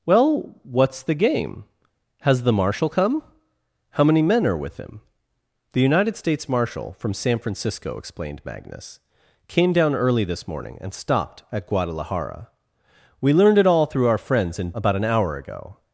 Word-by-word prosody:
"Well, 255 - +3
what's 130 +1 0
the 160 - 0
game? 150 - -1 0.6
Has 135 -3 +3
the 120 -1 +3
marshal 100 - 0
come? 205 - +1 0.7
How 145 - +3
many 155 +1 +5
men 220 +8 +3
are 90 - 0
with 70 -2 -9
him?" - - -14 0.7
"The 130 - +2
United 185 +11 +3
States 155 -3 -3
marshal 120 -6 -2
from 100 +2 -5
San 115 +4 0
Francisco," 110 -3 -6
explained 75 -1 -11
Magnus, - - -14 0.5
"came 180 +1 +2
down 160 -4 +3
early 125 -3 +1
this 90 -3 -6
morning - - -10
and - - -9
stopped - - -3
at 100 -4 -6
Guadalajara. 85 -6 -5 0.7
We 135 +2 +4
learned 205 +6 +7
it 200 - +6
all 165 -4 +5
through 130 -4 0
our 115 -2 +3
friends 105 -9 -1
in 90 -3 -5
About 100 -2 0
an 100 +2 -2
hour 110 -10 0
ago. 70 - -14
130 Hz, 165 wpm, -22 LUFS, 100-160 Hz, 0.7 s, learned